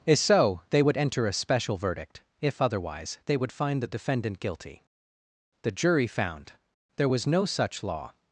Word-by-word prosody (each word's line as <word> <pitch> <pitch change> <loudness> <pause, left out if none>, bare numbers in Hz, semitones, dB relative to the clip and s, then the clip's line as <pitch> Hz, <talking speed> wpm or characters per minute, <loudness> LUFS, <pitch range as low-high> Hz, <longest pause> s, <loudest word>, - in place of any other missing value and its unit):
If 155 -2 +7
so, 115 - +5
they 145 - +6
would 145 -1 +4
enter 135 -5 +1
a 100 - -2
special 85 - 0
verdict; - - -6 0.2
if 145 -2 -2
otherwise 85 - -2
they 150 - +1
would 130 -2 -2
find 140 -3 -2
the 120 0 -5
defendant 115 -8 -3
guilty. - - -9 0.8
The - - -1
jury 155 - +3
found 85 -8 -5 0.4
There 140 -2 +2
was 130 -1 +1
no 180 +7 +3
such - - -2
law - - -7
130 Hz, 175 wpm, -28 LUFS, 105-145 Hz, 0.8 s, If